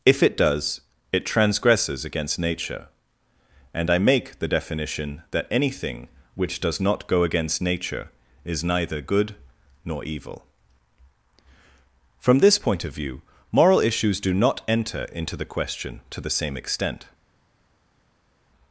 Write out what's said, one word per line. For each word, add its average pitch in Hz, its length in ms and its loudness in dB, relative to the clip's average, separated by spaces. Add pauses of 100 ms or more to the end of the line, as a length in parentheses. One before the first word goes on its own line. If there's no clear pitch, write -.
If 135 180 6
it - 140 2
does 73 440 0 (300)
it 95 140 0
transgresses 104 800 2
against 76 340 -4
nature, 82 460 -4 (840)
and 85 180 0
I 87 80 4
make 120 420 2
the 82 80 -2
definition 78 760 -4 (100)
that 82 200 -2
anything 82 560 -4 (280)
which 90 260 -4
does 85 180 -2
not 98 280 0
go 90 160 4
against 80 380 -2
nature 90 460 -4 (380)
is 82 180 -4
neither 87 380 -2
good 101 340 0 (480)
nor 78 220 -6
evil. 67 400 -10 (1700)
From 127 220 4
this 202 180 8
point - 280 -2
of 71 100 -6
view, 67 280 -6 (300)
moral 170 280 6
issues 107 400 2
do 95 120 0
not 107 360 2
enter 110 380 -2
into - 300 -8
the 76 100 -6
question - 540 -6 (120)
to - 80 -10
the 69 100 -6
same 73 260 -4
extent. - 520 -6 (1600)